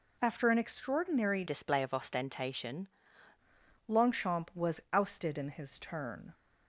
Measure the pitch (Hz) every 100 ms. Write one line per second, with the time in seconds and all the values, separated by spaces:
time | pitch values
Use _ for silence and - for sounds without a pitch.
0 | _ _ 240 - 240 233 233 - - 285
1 | 359 285 202 196 175 143 - 139 131 131
2 | - 127 135 - 131 127 120 147 190 _
3 | _ - - _ _ _ _ _ - 220
4 | 247 233 190 170 165 180 170 160 _ 202
5 | 196 - 165 147 139 156 139 - - 160
6 | 131 95 - - _ _